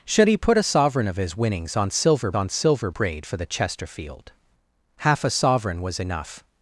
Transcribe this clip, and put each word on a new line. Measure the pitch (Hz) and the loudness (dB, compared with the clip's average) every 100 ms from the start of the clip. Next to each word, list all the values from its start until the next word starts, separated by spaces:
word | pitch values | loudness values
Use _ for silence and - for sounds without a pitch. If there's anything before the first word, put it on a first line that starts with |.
Should | - - 214 | 0 4 6
he | 214 | 4
put | - 220 | 4 2
a | |
sovereign | - 156 143 131 104 | 4 4 4 2 -2
of | 90 | -2
his | 90 95 | -4 -2
winnings | 117 95 82 110 | -2 -2 -2 -2
on | 101 | -2
Silver | - 165 147 104 101 | 2 2 2 0 -2
on | 95 | -2
Silver | - 160 139 98 | 0 0 2 -2
Braid | - 101 76 - | -2 -4 -4 -8
for | 90 | -8
the | 85 | -6
Chesterfield? | - 95 - - - 73 64 - _ _ _ _ _ _ _ | -4 -4 -4 -12 -10 -12 -14 -20 _ _ _ _ _ _ _
Half | 151 147 | 0 2
a | 135 | 0
sovereign | - 139 127 107 85 | 0 2 2 0 -4
was | 92 87 | -6 -6
enough! | 90 82 78 - _ _ | -6 -6 -8 -16 _ _